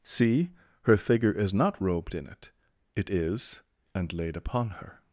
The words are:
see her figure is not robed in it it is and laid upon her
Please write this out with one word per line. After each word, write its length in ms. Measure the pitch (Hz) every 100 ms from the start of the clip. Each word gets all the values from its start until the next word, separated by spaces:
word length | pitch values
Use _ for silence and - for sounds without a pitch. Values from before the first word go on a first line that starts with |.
see 480 | - - 117 127 175 - _ _
her 140 | - 104
figure 340 | - 117 110
is 220 | - 98
not 260 | 98 185 -
robed 360 | 95 87 -
in 120 | 85 69
it 240 | - - _ _ _ _
it 160 | - 95
is 540 | 95 82 110 - - _ _ _
and 180 | 95 85
laid 240 | 85 82 85
upon 320 | - 120 120 92
her 200 | - - _